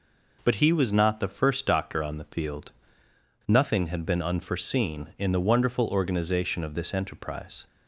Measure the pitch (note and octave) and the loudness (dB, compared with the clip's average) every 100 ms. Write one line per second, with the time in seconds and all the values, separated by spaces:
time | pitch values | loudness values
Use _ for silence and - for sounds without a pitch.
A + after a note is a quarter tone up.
0 | _ _ _ _ - - D3+ E3+ A#2+ G#2 | _ _ _ _ -2 4 2 4 2 4
1 | G#2+ G#2+ F#2+ - C3+ C3 - D#2+ - D#2+ | 4 2 -6 0 0 2 0 0 0 -4
2 | D2+ D2+ D2+ - D2+ D2 - _ _ _ | -4 -6 -6 -4 -4 -6 -12 _ _ _
3 | _ _ _ _ - A2+ C#3+ G2+ E2+ E2+ | _ _ _ _ 2 2 4 0 0 -2
4 | E2 F2 D#2+ F2+ - F2+ - C3+ F#2+ D2+ | 0 0 0 -2 -2 -4 -2 -2 -2 -4
5 | D2 - G2 F#2 F#2 A#2+ B2 B2 A#2 G2 | -10 -4 0 0 2 2 2 -2 0 0
6 | F2+ F2+ E2+ F2+ F2+ - D#2 D2+ E2 F#2+ | 0 -2 0 -2 -2 -4 -4 -4 -4 -4
7 | F#2+ - - C#2+ - - - _ | -4 -8 -10 -10 -12 -16 -18 _